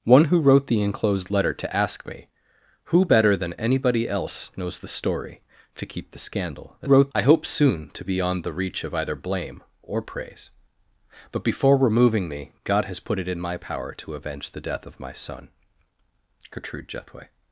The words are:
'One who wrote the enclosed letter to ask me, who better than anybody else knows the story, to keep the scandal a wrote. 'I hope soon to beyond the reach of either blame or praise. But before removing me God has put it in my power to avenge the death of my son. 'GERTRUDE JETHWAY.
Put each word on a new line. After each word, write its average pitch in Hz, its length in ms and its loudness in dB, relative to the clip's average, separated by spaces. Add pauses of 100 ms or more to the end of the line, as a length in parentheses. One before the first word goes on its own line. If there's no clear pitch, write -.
'One 139 220 8
who 165 160 2
wrote 135 260 6
the 110 140 2
enclosed 101 480 0
letter 98 240 2
to - 240 -4
ask - 300 -2
me, - 180 -14 (600)
who 180 200 4
better 110 320 4
than 87 160 -4
anybody 123 560 0
else - 480 -4
knows 90 220 -4
the - 80 -8
story, 71 540 -4 (340)
to - 100 -8
keep - 260 -12
the - 80 -10
scandal 85 600 -6
a - 60 -8
wrote. 139 300 6
'I 104 60 2
hope 147 240 4
soon 85 480 2
to - 100 -8
beyond 90 420 -2
the 85 80 -4
reach 90 300 -4
of 78 120 -8
either 78 200 -2
blame 80 480 -6 (200)
or 107 180 -4
praise. - 480 -12 (800)
But - 140 -6
before 135 320 4
removing 113 520 4
me 73 240 -10 (120)
God 101 200 2
has 98 140 -8
put 101 200 -4
it 87 100 -4
in 85 100 -4
my 87 200 -6
power 69 360 -8
to - 200 -10
avenge 71 360 -8
the 76 100 -10
death 73 260 -6
of 73 120 -16
my 67 140 -10
son. - 360 -10 (1000)
'GERTRUDE - 380 -12
JETHWAY. - 400 -14 (220)